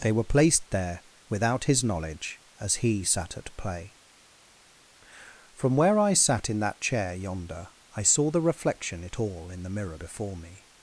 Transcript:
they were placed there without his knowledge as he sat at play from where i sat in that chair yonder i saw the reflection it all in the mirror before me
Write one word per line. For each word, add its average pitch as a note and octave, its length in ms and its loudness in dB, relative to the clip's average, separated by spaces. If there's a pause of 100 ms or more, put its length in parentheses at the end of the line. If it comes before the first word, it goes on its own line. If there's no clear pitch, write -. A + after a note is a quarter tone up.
they A2 100 2
were A2 120 2
placed - 480 4
there F2+ 320 -4 (260)
without A#2 360 0
his C3 180 4
knowledge D#2+ 580 -4 (180)
as - 160 0
he G#2+ 280 0
sat - 340 -2
at - 180 -14
play F2+ 420 -8 (1600)
from C3 240 2
where G3 220 6
i G#3 140 4
sat - 360 4
in G#2+ 100 -2
that G#2 220 -2
chair G2 340 -2
yonder F#2 520 -8 (280)
i G#2+ 80 -4
saw D3+ 280 4
the E3 100 2
reflection D#3 600 -2
it - 160 -8
all F2+ 320 -4
in F2+ 120 -10
the F2+ 60 -8
mirror F#2+ 280 -6
before F#2 420 -10
me E2+ 320 -16 (140)